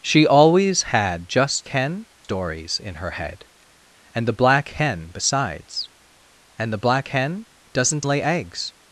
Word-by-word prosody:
She 155 -1 +6
always 175 +7 +6
had 90 -7 0
just 130 +8 +1
hen 150 - -3
stories 85 -5 -5
in 100 -4 -13
her 85 +2 -8
head - - -10 0.7
and 115 -1 -3
the 120 0 -3
black 135 +3 +4
hen 95 - -3
besides. - - -2 0.7
And 110 0 -4
the 110 - -3
black 125 +5 0
hen 155 - -3 0.3
doesn't 140 +3 +1
lay 140 0 0
eggs. 145 - -3
130 Hz, 140 wpm, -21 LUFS, 100-150 Hz, 0.7 s, She